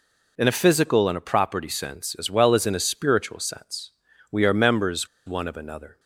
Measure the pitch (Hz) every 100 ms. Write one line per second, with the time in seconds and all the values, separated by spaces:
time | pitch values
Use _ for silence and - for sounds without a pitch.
0 | _ _ _ - 120 - 180 156 156 117
1 | 98 87 - 107 95 92 80 - 69 71
2 | - - 85 101 120 117 107 95 - -
3 | 151 113 - - - - _ - - _
4 | _ _ _ 107 101 104 117 117 98 85
5 | - _ - 90 87 78 78 78 71 _